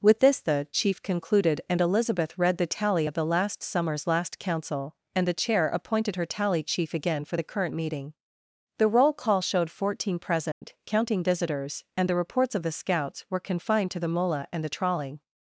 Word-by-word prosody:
With 215 +1 +8
this, 270 +1 +7
the 145 -2 0
Chief 195 -2 +1
concluded 175 -2 +2
and 180 0 +1
Elizabeth 180 -3 +1
read 180 0 +2
the 175 - +2
Tally 185 -2 +1
of 150 -1 -3
the 160 - 0
last 175 +5 0
summer's 165 -5 -1
last 170 +1 0
Council 155 -5 -4 0.2
and 185 0 +1
the 175 - +2
Chair 175 0 +2
appointed 220 +1 -1
her 175 -2 -1
Tally 185 -2 0
Chief 165 +1 -2
again 160 -2 -1
for 170 - -4
the 165 - 0
current 185 +1 -3
meeting. 155 -3 -5 0.6
The 220 -1 +5
roll 250 +7 +6
call 215 -9 +1
showed 175 -3 +1
fourteen 200 -1 -2
present, 165 -3 -3
counting 215 -3 +1
visitors, 165 -6 -1
and 185 -1 +2
the 180 - +1
reports 240 +8 0
of 200 - 0
the 165 0 -2
scouts 160 -3 -2
were 185 - 0
confined 190 +2 0
to 180 - -5
the 170 -1 -2
mola 170 -4 -1
and 165 -2 -3
the 155 - -3
trawling. 150 -4 -2
175 Hz, 195 wpm, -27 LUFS, 160-200 Hz, 0.6 s, With